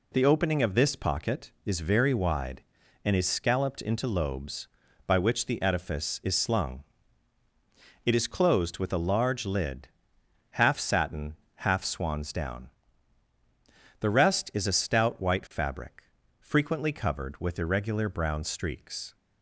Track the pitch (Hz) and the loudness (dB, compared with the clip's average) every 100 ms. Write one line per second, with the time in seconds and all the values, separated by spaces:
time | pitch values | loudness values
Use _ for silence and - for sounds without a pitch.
0 | _ 131 135 151 160 151 113 98 143 - | _ 2 4 4 2 2 2 4 2 2
1 | 87 71 - 127 - _ - 87 80 107 | -2 -2 -2 -4 -8 _ -6 -4 2 2
2 | 135 120 87 76 65 65 _ _ _ _ | 4 2 0 0 -4 -10 _ _ _ _
3 | 101 95 90 - 120 127 139 139 104 113 | 0 2 0 0 0 2 0 -2 -4 -2
4 | 131 92 73 67 71 - - _ _ _ | 0 0 0 -4 -8 -12 -14 _ _ _
5 | - 92 98 - - 120 95 90 - 73 | 2 4 4 0 -4 0 0 0 -2 -4
6 | - - - - - 113 71 65 - _ | -4 -4 -2 -2 0 0 -2 -6 -16 _
7 | _ _ _ _ _ _ _ _ - _ | _ _ _ _ _ _ _ _ -20 _
8 | - 117 - - 180 113 85 - 95 87 | 0 2 0 2 4 4 2 -2 -2 0
9 | 85 104 127 123 98 98 76 67 - _ | 0 0 0 -2 -2 -2 -2 -6 -14 _
10 | _ _ _ _ _ - 120 151 - 98 | _ _ _ _ _ 2 2 2 0 0
11 | 76 76 76 76 _ _ 104 95 - - | 0 -4 -8 -10 _ _ 0 0 -2 -4
12 | 85 78 78 87 71 60 65 _ _ _ | -2 -2 -4 -6 -6 -8 -16 _ _ _
13 | _ _ _ _ _ _ _ _ - _ | _ _ _ _ _ _ _ _ -20 _
14 | 107 113 170 185 - 107 95 92 - 113 | 2 4 4 2 -4 -4 0 -2 2 2
15 | 117 - 92 92 - - 71 67 - - | 2 0 0 0 -2 -4 -4 -4 -12 -18
16 | _ _ _ _ _ 147 147 156 151 147 | _ _ _ _ _ 0 2 -2 -2 -2
17 | 92 69 67 71 87 85 82 98 104 107 | -2 -2 -6 -4 -4 -2 0 0 0 -2
18 | 107 87 80 76 76 - 87 71 - - | -2 -2 -2 -2 -4 -6 -6 -6 -12 -14
19 | - _ _ _ | -14 _ _ _